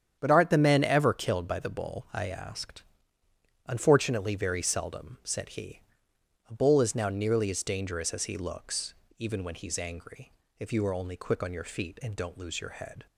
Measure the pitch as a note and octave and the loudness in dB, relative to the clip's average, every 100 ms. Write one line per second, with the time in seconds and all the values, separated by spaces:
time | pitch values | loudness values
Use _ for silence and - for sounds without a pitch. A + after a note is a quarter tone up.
0 | _ _ C#3 D3+ F3 D#3 D3 C#3+ C#3 C#3+ | _ _ 6 6 8 6 8 6 6 4
1 | D3 - - F2+ F2+ F2 - G#2+ E2+ E2+ | 4 2 0 -2 -2 -4 -4 -6 -6 -8
2 | - - F#2+ F#2 - - - - _ _ | -8 -6 -6 -8 -10 -10 -12 -14 _ _
3 | _ _ _ _ _ _ - A#2+ - C#3+ | _ _ _ _ _ _ -8 0 6 6
4 | - A#2 G2+ G2+ F#2+ F2+ - F#2 F2 - | 4 -2 -2 -2 -2 -2 -2 -2 -4 -10
5 | - B2 - - - - F#2+ - _ _ | -14 -14 -8 -8 -6 -12 -12 -16 _ _
6 | _ _ _ _ _ A2+ C3 D3 A#2 A#2+ | _ _ _ _ _ 2 6 6 4 0
7 | G#2 G2 G#2+ A2+ G#2 F2+ - F#2+ F#2+ F2 | -2 0 2 2 2 -2 -4 -4 -4 -4
8 | E2 F#2+ - F#2 F2 E2 - - - _ | -4 -4 -6 -4 -6 -8 -6 -6 -6 _
9 | _ _ A2+ G#2 F2+ E2 E2 F2 E2+ E2+ | _ _ -6 -4 -6 -8 -6 -6 -6 -8
10 | - - - _ _ _ - A#2 G2+ F#2 | -14 -20 -20 _ _ _ -2 0 0 -2
11 | F2+ F2+ - A#2 F#2 F2 - - G2 - | -4 -8 -2 -2 -2 -6 -8 -6 -8 -8
12 | A#2+ G2 F2 F#2+ F2 - G1+ - - - | -8 -6 -8 -8 -10 -8 -10 -12 -14 -14
13 | - | -20